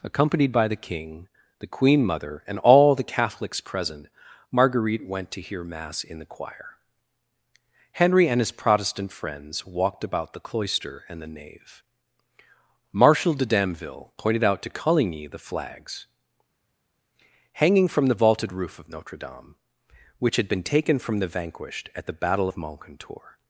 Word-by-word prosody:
Accompanied 145 Hz, -1 st, +1 dB
by 115 Hz, -2 st, +3 dB
the 110 Hz, -1 st, -4 dB
king, 80 Hz, 0 st, -11 dB, 0.3 s
the -, -, -12 dB
queen 140 Hz, +1 st, +4 dB
mother, 75 Hz, -5 st, -5 dB
and 100 Hz, -, -6 dB
all 140 Hz, +5 st, +8 dB
the 130 Hz, -, -3 dB
Catholics -, -, -3 dB
present, 75 Hz, -2 st, -6 dB, 0.4 s
Marguerite 125 Hz, -4 st, +2 dB
went 95 Hz, -1 st, -7 dB
to 95 Hz, -, -8 dB
hear 90 Hz, -1 st, -9 dB
mass 80 Hz, -2 st, -8 dB
in 80 Hz, -, -15 dB
the 80 Hz, -, -14 dB
choir; -, -, -14 dB, 1.1 s
Henry 180 Hz, 0 st, +5 dB
and 120 Hz, -4 st, +1 dB
his 115 Hz, -, -1 dB
Protestant 105 Hz, -4 st, 0 dB
friends 75 Hz, +3 st, -9 dB
walked 95 Hz, +2 st, -3 dB
about -, -, -5 dB
the -, -, -12 dB
cloister 105 Hz, -4 st, -4 dB
and 80 Hz, -, -13 dB
the 80 Hz, -, -13 dB
nave; 75 Hz, -1 st, -18 dB, 1.1 s
Marshal 155 Hz, +2 st, +5 dB
de 135 Hz, -1 st, -1 dB
Damville 100 Hz, -8 st, -3 dB
pointed 115 Hz, +2 st, 0 dB
out 100 Hz, -3 st, +2 dB
to -, -, -8 dB
Coligny 105 Hz, -, 0 dB
the 70 Hz, -, -13 dB
flags, -, -, -10 dB, 1.5 s
hanging 185 Hz, +3 st, +4 dB
from 145 Hz, -3 st, +1 dB
the 125 Hz, -5 st, +2 dB
vaulted 110 Hz, -4 st, +3 dB
roof 90 Hz, -2 st, -8 dB
of -, -, -21 dB
Notre -, -, -14 dB
Dame, -, -, -15 dB, 0.6 s
which 120 Hz, -1 st, 0 dB
had 110 Hz, -4 st, 0 dB
been 95 Hz, -3 st, -3 dB
taken 150 Hz, -, +2 dB
from 110 Hz, -3 st, -4 dB
the 95 Hz, -, -1 dB
vanquished 85 Hz, -1 st, -9 dB
at -, -, -11 dB
the 80 Hz, -, -9 dB
battle 95 Hz, +2 st, 0 dB
of 95 Hz, -, -4 dB
Moncontour. 75 Hz, -3 st, -14 dB
100 Hz, 155 wpm, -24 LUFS, 85-125 Hz, 1.5 s, all